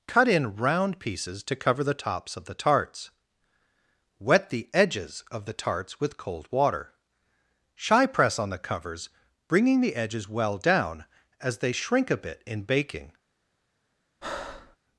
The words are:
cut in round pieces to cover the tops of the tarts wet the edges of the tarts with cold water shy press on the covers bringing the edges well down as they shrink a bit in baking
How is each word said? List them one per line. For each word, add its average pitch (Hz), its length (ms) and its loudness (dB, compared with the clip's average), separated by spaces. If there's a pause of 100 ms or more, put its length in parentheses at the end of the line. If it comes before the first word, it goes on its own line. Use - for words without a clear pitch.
cut 254 200 6
in 147 280 2
round 170 440 0
pieces 92 440 -6
to - 120 -4
cover 131 280 2
the 139 100 0
tops - 420 -6
of 90 100 -12
the - 80 -12
tarts - 580 0 (1080)
wet 147 300 2
the 117 240 -6
edges 143 580 0
of 107 140 -8
the 110 100 -8
tarts - 460 -4
with 143 180 -4
cold 85 320 -10
water 123 440 0 (800)
shy 254 320 4
press 131 340 2
on 101 100 -2
the 92 80 -6
covers 85 520 -8 (380)
bringing 254 320 4
the 247 160 0
edges 110 320 -4
well 107 300 -2
down 90 480 2 (340)
as 127 200 -4
they 123 120 0
shrink 254 380 0
a 135 80 2
bit - 280 -10
in 107 180 -6
baking 131 480 -2 (1900)